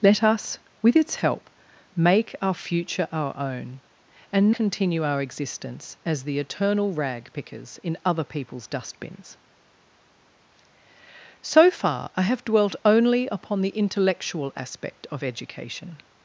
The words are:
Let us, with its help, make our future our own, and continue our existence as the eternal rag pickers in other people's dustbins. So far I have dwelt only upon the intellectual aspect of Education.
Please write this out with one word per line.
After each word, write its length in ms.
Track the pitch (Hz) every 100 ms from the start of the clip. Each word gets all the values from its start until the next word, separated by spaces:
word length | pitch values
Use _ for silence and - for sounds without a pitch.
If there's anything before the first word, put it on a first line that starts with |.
Let 220 | 196 214
us, 360 | 220 220 - - _ _
with 140 | 226
its 200 | 311 -
help, 340 | - 156 - _ _ _ - _
make 400 | 175 170 196 220 -
our 120 | 190
future 540 | 180 - 170 175 - 165
our 260 | 160 143 -
own, 440 | 139 127 123 135 _ _ _ _ _
and 200 | 196 202
continue 520 | 226 214 - 190 165
our 180 | 151 143
existence 760 | 135 - 139 - - 127 - -
as 180 | - 147
the 160 | 135 143
eternal 540 | 143 - 202 208 202
rag 380 | 160 143 120 120
pickers 460 | - - 117 123 -
in 140 | 175 160
other 180 | 185 160
people's 440 | 151 151 127 131 -
dustbins. 680 | 135 - - - - - - _ _ _ _ _ _ _ _ _ _ _ _ _ _ _ _ - - - _
So 280 | - 311 359
far 400 | - 165 127 131
I 60 | -
have 240 | 185 247
dwelt 300 | - 214 202 -
only 420 | 208 220 240 240 254
upon 300 | 202 - 196
the 80 | 190
intellectual 840 | 214 208 - 190 180 - 165 139
aspect 520 | - 123 - - _ -
of 120 | 143
Education. 760 | 135 120 123 - 120 - 175 156 _ _